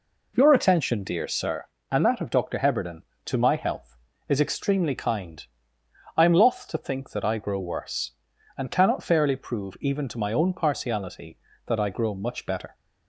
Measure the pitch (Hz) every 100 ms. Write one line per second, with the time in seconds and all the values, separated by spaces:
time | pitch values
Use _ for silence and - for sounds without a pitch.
0 | _ _ _ - 294 285 - 175 - 110
1 | 95 90 76 - 95 78 - _ _ 135
2 | 202 - 135 131 - 104 135 117 87 82
3 | _ _ - 123 123 151 92 - _ _
4 | _ _ - 139 143 - - 196 165 135
5 | - 110 90 80 - _ _ _ _ _
6 | - - 170 170 240 - - - - 135
7 | 131 104 101 113 104 98 87 80 - -
8 | - _ _ _ _ - 131 - 190 170
9 | - 160 147 131 - 110 98 - 139 139
10 | 135 117 104 113 180 180 156 139 123 107
11 | 95 - 82 - _ _ - 110 104 101
12 | 110 98 107 - - 95 - _ _ _